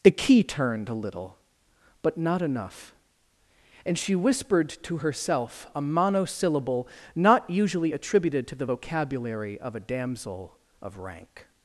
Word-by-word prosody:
The 195 - +12
key 250 -1 +7
turned 120 - -3
a - - -4
little, 95 -4 -8 0.6
but - - 0
not 165 +2 0
enough; 135 -9 -5 0.9
and 175 -2 0
she 195 +4 0
whispered 185 - +2
to 170 - -4
herself 145 -6 -2
a 145 - -3
monosyllable 155 -6 +1 0.3
not 210 +6 +6
usually 175 -4 +1
attributed 145 - +1
to - - -11
the 135 0 -5
vocabulary 125 -6 -4
of 125 -3 -9
a - - -6
damsel 110 -6 -7 0.2
of 100 -1 -13
rank. 90 -4 -15
145 Hz, 135 wpm, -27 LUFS, 115-175 Hz, 0.9 s, The